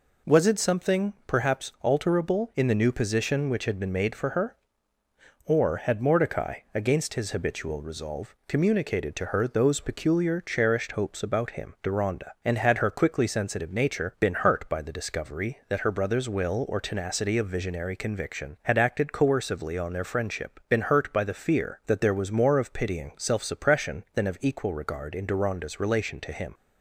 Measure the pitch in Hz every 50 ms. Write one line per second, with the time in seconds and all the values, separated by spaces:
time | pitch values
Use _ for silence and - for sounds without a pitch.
0 | _ _ _ _ _ - 143 165 165 214 214 - - - 180 180 - - 190 185
1 | 196 208 - _ _ - - 123 123 139 131 - - - _ _ - 113 135 151
2 | - 180 170 175 165 - 180 202 226 - _ - 131 127 110 104 113 120 123 -
3 | 120 101 110 113 110 - 143 139 147 139 123 107 - 120 104 95 98 95 92 92
4 | 98 110 - - - 135 - 175 196 240 _ _ _ _ _ _ _ _ _ _
5 | _ _ _ _ _ - _ _ _ - 156 156 123 85 80 - - - 117 104
6 | 120 139 160 170 165 - - - 62 - - - _ _ - 110 104 123 143 156
7 | 151 - - 127 110 98 - 95 85 95 - - - 82 76 73 73 80 78 78
8 | 80 76 76 73 104 - - _ _ - - 143 165 202 220 202 - - - 90
9 | 76 73 73 - 90 - - 98 113 123 - 110 120 143 143 - - - - -
10 | - 160 165 170 175 165 165 175 - - - - 113 113 113 117 - - - 107
11 | 101 - - - - 98 101 110 117 - - - 55 - - _ - 95 98 104
12 | 101 98 90 90 - - - _ _ - 120 110 113 120 120 - 123 104 - -
13 | 170 156 - - 120 107 - 110 101 101 - 95 85 85 90 110 135 143 - -
14 | 87 90 _ _ - 98 90 - - 98 - - - - 80 78 76 76 78 76
15 | - - - 82 76 - 73 80 95 - 135 - _ _ 104 98 - 110 98 98
16 | 95 98 113 127 127 123 101 98 90 87 92 113 139 - - 101 - - - 101
17 | 87 90 - - 107 101 107 117 110 92 92 90 92 95 87 85 85 92 95 -
18 | - 110 107 95 78 - - - - 69 73 _ _ - 113 117 117 123 - -
19 | 147 147 - - 147 139 139 131 - - 101 85 78 78 85 90 87 85 90 90
20 | 92 - - 120 117 104 - - - - _ - _ _ 120 110 - - 147 143
21 | - - - 107 104 98 92 - - - 165 117 - - - - _ - 110 101
22 | - 107 98 98 98 95 107 113 117 135 147 139 117 - _ - 123 104 92 80
23 | 69 73 - - - - 120 107 - - 87 _ - 143 151 151 - - - -
24 | - _ _ 120 101 98 87 - - 139 - - - 104 82 76 73 - 76 71
25 | 71 78 85 90 98 98 101 95 98 98 95 90 85 76 - - 101 104 113 110
26 | 104 - - - - - 76 - 92 65 55 _ _ _ _ _